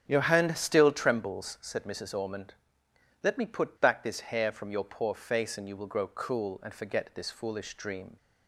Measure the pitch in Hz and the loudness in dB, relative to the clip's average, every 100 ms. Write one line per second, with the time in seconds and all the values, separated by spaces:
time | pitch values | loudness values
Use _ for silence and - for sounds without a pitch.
0 | - 139 135 170 170 165 - 160 147 143 | 2 2 6 4 4 -2 4 8 8 8
1 | 139 117 101 92 - - - 117 98 98 | 2 2 -2 -8 -10 -12 -8 -6 -6 -8
2 | 104 104 98 98 95 _ _ _ _ _ | -4 -4 -4 -8 -12 _ _ _ _ _
3 | _ _ 196 214 226 - 151 _ 131 - | _ _ -2 -2 -6 -2 -4 _ 4 4
4 | 117 - - 117 110 104 101 101 98 - | -6 -8 -6 0 0 -2 -4 -4 -4 -4
5 | 113 98 - 117 110 - 101 101 101 107 | -4 -4 -2 -2 -2 -6 -8 -8 -4 -4
6 | 95 - - 123 101 92 110 - 101 110 | -4 -6 -4 -2 -2 -6 -12 -10 -4 -4
7 | - - 87 - 113 107 95 - 104 95 | -4 -10 -10 -8 -6 -6 -10 -10 -8 -8
8 | 95 - _ _ | -12 -20 _ _